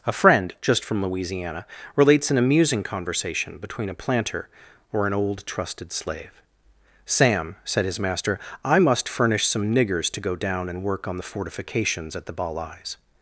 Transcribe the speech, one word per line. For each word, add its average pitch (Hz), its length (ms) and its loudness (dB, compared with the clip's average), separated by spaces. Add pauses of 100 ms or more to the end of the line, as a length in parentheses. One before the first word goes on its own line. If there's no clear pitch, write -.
A 117 40 0
friend 113 500 6
just - 220 2
from 104 200 -2
Louisiana, 90 600 -4 (300)
relates 143 360 6
an 139 60 4
amusing 131 460 4
conversation 87 720 -4
between 98 320 -6
a 92 40 -6
planter 113 560 -2 (420)
or 104 140 2
an 98 80 0
old, 101 320 -2
trusted - 480 -6
slave. - 480 -8 (640)
"Sam," 95 580 2
said - 220 0
his 92 140 -4
master, 95 400 -2 (260)
"I 147 140 4
must 147 300 4
furnish 113 380 2
some 107 280 0
niggers 98 380 2
to - 80 -8
go 92 160 -2
down 92 320 -2
and 90 140 -6
work 98 240 -2
on 90 120 -4
the 90 60 -6
fortifications 92 920 -4
at 90 100 -8
the - 60 -10
Balize. 80 640 -6 (260)